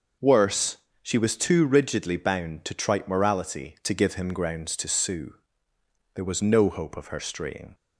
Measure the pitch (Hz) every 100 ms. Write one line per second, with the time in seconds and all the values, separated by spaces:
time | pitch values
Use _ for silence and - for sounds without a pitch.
0 | _ _ 131 123 98 - - - _ _
1 | - 120 110 - - 175 147 139 135 110
2 | 87 87 101 95 85 80 - - - 101
3 | - 95 101 95 - 73 69 _ - 98
4 | 98 - 92 90 85 82 80 - 80 -
5 | - 87 67 - _ _ _ _ _ _
6 | _ - 92 90 104 113 101 87 76 -
7 | - 76 - - 76 - - - _